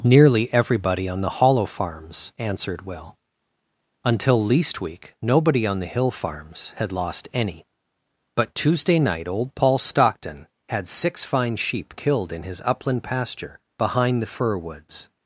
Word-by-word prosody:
"Nearly 125 -2 +8
everybody 95 -6 +1
on 90 +1 -4
the 95 - -1
Hollow 130 +1 +4
farms," 80 -5 -7
answered 95 -4 -5
Will. 85 -3 -13 0.8
"Until 120 0 +3
least 135 +10 +1
week 85 +5 -10
nobody 130 -1 +3
on 100 -1 -2
the 90 - -5
Hill 125 +8 0
farms 85 -6 -8
had 105 -3 -3
lost 90 -2 -3
any. 100 -9 -3 0.7
But - - 0
Tuesday 165 +2 +3
night 90 - 0
old 115 +9 -4
Paul 135 0 +4
Stockton 125 - +1 0.2
had - - -4
six 175 0 +3
fine 125 -5 -1
sheep 105 - -3
killed 135 -12 -1
in 85 0 -8
his 90 +2 -8
upland 125 0 -1
pasture 125 -1 -5 0.2
behind 125 -2 +1
the - - -4
fir 110 0 -2
woods. 80 -3 -10
110 Hz, 150 wpm, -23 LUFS, 90-130 Hz, 0.8 s, Nearly